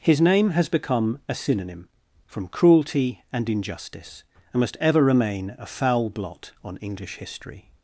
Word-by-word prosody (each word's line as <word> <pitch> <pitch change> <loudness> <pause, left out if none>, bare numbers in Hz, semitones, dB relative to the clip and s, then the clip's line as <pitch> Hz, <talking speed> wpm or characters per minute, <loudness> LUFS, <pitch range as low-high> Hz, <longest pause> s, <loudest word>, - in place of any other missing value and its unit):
His 155 -3 +4
name 190 +5 +5
has 170 -1 +1
become 125 -6 -1
a - - -3
synonym 90 -2 -4 0.4
from 95 - -9
cruelty 150 - +4
and 120 -3 -4
injustice, 105 -3 -7 0.3
and 125 - -1
must 125 - -1
ever 160 -1 +4
remain 105 -8 +1
a - - -13
foul 120 -4 0
blot 100 -4 -11
on - - -11
English 100 -2 -10
history. - - -14
125 Hz, 155 wpm, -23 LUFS, 100-155 Hz, 0.4 s, name